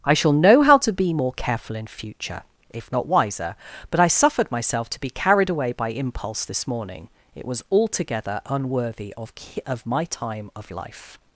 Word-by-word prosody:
"I 145 Hz, -, +4 dB
shall 155 Hz, 0 st, +3 dB
know 200 Hz, -, +8 dB
how 290 Hz, 0 st, +9 dB
to 230 Hz, -5 st, +1 dB
be 185 Hz, -2 st, -1 dB
more 130 Hz, -5 st, -2 dB
careful 115 Hz, -3 st, -5 dB
in 110 Hz, 0 st, -9 dB
future, 110 Hz, -1 st, -10 dB, 0.3 s
if -, -, -13 dB
not -, -, -2 dB
wiser; 95 Hz, -5 st, 0 dB, 0.4 s
but 165 Hz, -, -1 dB
I 175 Hz, -, +7 dB
suffered 245 Hz, -, +4 dB
myself 115 Hz, -1 st, -2 dB
to 155 Hz, -, -6 dB
be 135 Hz, -3 st, -7 dB
carried 195 Hz, +5 st, +3 dB
away 140 Hz, -8 st, -2 dB
by 115 Hz, -2 st, -4 dB
impulse 115 Hz, -3 st, -5 dB
this -, -, -3 dB
morning. 115 Hz, -7 st, -8 dB, 0.3 s
It 125 Hz, -, -12 dB
was 125 Hz, -2 st, -2 dB
altogether 165 Hz, -, -1 dB
unworthy 125 Hz, -6 st, -5 dB
of 115 Hz, -1 st, -13 dB, 0.3 s
of 130 Hz, -4 st, -7 dB
my 145 Hz, +7 st, -1 dB
time 110 Hz, -, -8 dB
of 105 Hz, 0 st, -15 dB
life." -, -, -13 dB
125 Hz, 185 wpm, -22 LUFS, 110-170 Hz, 0.4 s, how